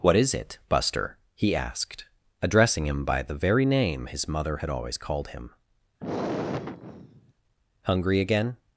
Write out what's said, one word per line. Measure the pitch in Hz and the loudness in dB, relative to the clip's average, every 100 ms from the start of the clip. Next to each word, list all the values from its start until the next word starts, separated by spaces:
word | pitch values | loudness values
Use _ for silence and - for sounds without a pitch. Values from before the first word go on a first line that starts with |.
"What | 90 | 6
is | 90 135 | 6 4
it, | - 55 - _ | -2 -6 -16 _
Buster?" | 69 - - 50 - _ | 0 2 -2 -6 -10 _
he | _ 107 | _ 0
asked, | 78 60 - - - - _ _ _ | 0 -4 -6 -10 -10 -20 _ _ _
addressing | 92 104 117 - 73 | 4 6 6 4 -2
him | 71 | -2
by | 69 65 | 0 -2
the | - | -2
very | 73 90 117 135 | 0 2 4 4
name | 135 104 69 62 | 2 0 -2 -8
his | 71 - | -8 -4
mother | 78 76 73 | -4 -2 -4
had | 76 | -4
always | 65 60 - | -4 -6 -8
called | - 73 71 | -6 -6 -6
him. | 69 60 _ _ _ _ _ - - - - - - - - - - - - _ _ _ _ _ _ | -12 -14 _ _ _ _ _ -8 -6 -4 -4 -4 -6 -8 -14 -16 -18 -20 -20 _ _ _ _ _ _
"Hungry | - 92 90 95 | -2 0 2 2
again?" | 95 107 117 123 _ | 4 2 0 -4 _